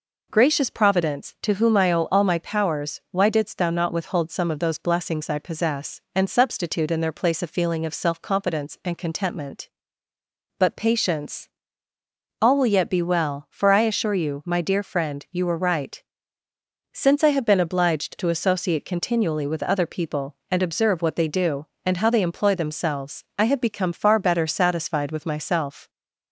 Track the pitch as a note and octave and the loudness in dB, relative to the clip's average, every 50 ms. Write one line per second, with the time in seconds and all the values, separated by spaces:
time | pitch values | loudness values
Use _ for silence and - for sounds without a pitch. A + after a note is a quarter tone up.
0 | _ _ _ _ _ _ - G#3+ A#3 D4+ - - C4+ - _ - G#3+ G3+ F#3+ F#3 | _ _ _ _ _ _ 4 4 4 4 4 0 -2 -4 _ 2 2 4 4 4
1 | E3 D#3 C#3+ C#3+ - - _ _ - - G3+ F#3 A3 A3+ A3 G3+ F#3+ F3+ F3 E3+ | 0 0 -2 -4 -8 -16 _ _ -2 -2 0 2 4 4 4 4 4 4 4 2
2 | E3 - - G3 G3+ G3 F3 E3+ _ - - G#3 G#3 F3 D#3 D3 D3 D3+ - - | 2 2 2 2 4 4 2 0 _ -4 -2 0 0 0 0 -2 -4 -6 -8 -14
3 | _ _ - F3+ G3 G#3+ G3+ A3 G#3+ - - - F3+ E3 E3+ F3 F3 - - E3+ | _ _ 0 2 2 4 4 2 0 0 -2 -2 -2 0 2 0 0 0 -2 -4
4 | - - - F3 E3 E3+ - - F3 E3+ D#3 D3 E3+ E3 D#3+ - _ E3+ E3+ F3+ | -4 0 -2 -2 -2 0 -2 -2 -2 -2 0 0 -2 -2 -2 -2 _ 0 0 0
5 | - - E3 D#3 D3 - D3+ D3 _ - D#3+ - F3+ D#3+ D3 C#3 C#3 - - - | 0 -4 -4 -4 -2 -4 -6 -6 _ -8 -4 -2 -2 -2 -2 -4 -8 -12 -14 -16
6 | _ _ _ G3 F#3+ - - B3 B3+ B3+ - - F3+ D#3+ - E3+ D#3 D#3 E3 D#3+ | _ _ _ 0 0 2 2 2 2 2 0 -6 -6 -4 -2 -2 -2 0 0 0
7 | E3 D#3+ D#3 - - E3+ E3 - F#3+ D#3+ - F3+ E3+ E3+ E3+ D#3+ D#3+ D#3+ - - | -2 -2 -2 0 0 0 0 0 -6 -4 -2 -2 -2 0 -2 -2 -4 -4 -6 -2
8 | - E3+ E3 - - - G3+ G3 - F#3+ D#3+ D3+ C#3+ D3 - _ _ F3+ E3+ - | -2 -2 -2 -2 -4 -2 -2 -2 0 -2 -4 -4 -6 -8 -12 _ _ -6 -6 -4
9 | - E3 D#3+ - G3 F3+ - C#3 C#3+ C#3 - - - _ _ _ _ _ _ _ | -4 -6 -4 -2 -4 -4 -4 -6 -8 -8 -10 -14 -18 _ _ _ _ _ _ _
10 | _ _ _ _ _ _ _ _ _ _ _ _ F#3+ F3 _ - - A3+ A#3 A3+ | _ _ _ _ _ _ _ _ _ _ _ _ 0 0 _ -2 0 0 0 0
11 | - - E3 D3+ D3 - - - - _ _ _ _ _ _ _ _ _ _ _ | 0 -2 -2 -2 -4 -8 -12 -14 -16 _ _ _ _ _ _ _ _ _ _ _
12 | _ _ _ _ _ _ _ _ G#3+ A#3+ C#4 C#4+ C4+ A3+ G3+ F#3+ F3 - F#3 F3 | _ _ _ _ _ _ _ _ 2 2 4 4 2 4 4 2 2 2 0 0
13 | E3+ F3 F3+ F3 D#3+ D3 C#3 C#3+ - _ _ - - G3 G3 G#3 A3+ A3 G#3 - | 2 2 2 0 0 0 -2 -6 -10 _ _ 2 4 4 6 6 4 2 0 -2
14 | - G#3+ G3+ F#3 D#3+ D3 C#3+ C#3+ - F3 F3 F3 E3 - F#3+ G3+ G3+ - - F#3 | -2 -2 0 0 0 -2 -4 -4 -4 -2 -2 0 0 0 0 0 -2 -2 -4 -2
15 | E3 D3+ C#3+ C#3+ - _ - F3 F3+ F3 E3+ D#3+ F#3 F3+ F3 D#3 C3+ - - - | -2 -2 -6 -8 -10 _ -4 -2 0 0 0 0 0 0 0 -2 -4 -6 -12 -20
16 | _ _ _ _ _ _ _ _ _ _ _ _ _ _ _ _ _ _ _ - | _ _ _ _ _ _ _ _ _ _ _ _ _ _ _ _ _ _ _ 2
17 | - C4+ C#4+ C#4+ - D4+ C#4 C#4 A#3 - G3+ F#3 F3 E3 F#3 F3+ F3 F3 D#3+ D3+ | 2 4 4 6 4 4 4 2 2 4 4 4 2 0 0 2 2 2 2 0
18 | - - - - - E3+ E3+ - - F#3+ F#3 F3+ - F#3+ E3 D3 _ - F3+ F3 | -4 -10 -8 -4 -2 -2 -2 0 0 0 0 0 0 -2 -2 -2 _ -4 -4 -4
19 | - - A#3+ A#3 A3 E3 D#3 D#3 C#3+ C#3+ D#3 D#3 - - F3+ F3+ F3 - - - | -2 0 0 0 2 0 0 -2 -2 -2 -2 -4 -2 -2 0 0 0 -2 -2 -6
20 | E3+ - - C#3+ C#3 C#3 _ _ _ _ F#3 F3+ F#3 E3+ - - A3 A3 F#3+ D#3+ | -4 -2 -2 -4 -4 -6 _ _ _ _ -2 -2 0 -2 0 0 0 0 2 2
21 | E3+ D#3+ - - E3 D#3 - F#3 F#3 E3 C#3+ C#3 D#3 _ _ _ _ F#3 F#3 E3+ | 0 -2 0 0 -2 0 0 0 0 0 -2 -4 -6 _ _ _ _ -2 -2 0
22 | G#3 A3+ A3+ A3+ F#3 F3 - - G#3+ G3+ G3 - D#3+ D3+ D3 - - D#3+ D3 C#3 | 0 2 2 2 0 0 -2 0 0 0 2 0 -2 -4 -4 -4 -4 -4 -4 -4
23 | C3+ C#3+ - - _ _ _ - G#3+ A3+ C#4 A#3+ - A3 - - G3 F3 E3+ - | -8 -10 -14 -18 _ _ _ -2 0 0 0 0 0 -4 -2 -2 -2 -2 -2 0
24 | - G#3 A3 G#3+ F3+ F#3 F3 E3+ D#3+ D#3+ - - F#3 F3+ F3 E3+ - - - D3 | 2 2 2 4 2 2 2 2 0 -2 0 0 0 0 0 -2 -4 -2 -2 -2
25 | C#3+ C#3+ D#3 D#3 - E3 D3+ D3+ - - F3+ E3 D3+ C#3 - - - _ _ _ | -2 -2 -4 -4 -4 -4 -6 -4 -2 -2 -2 -2 -2 -4 -8 -14 -20 _ _ _
26 | _ _ _ _ _ _ | _ _ _ _ _ _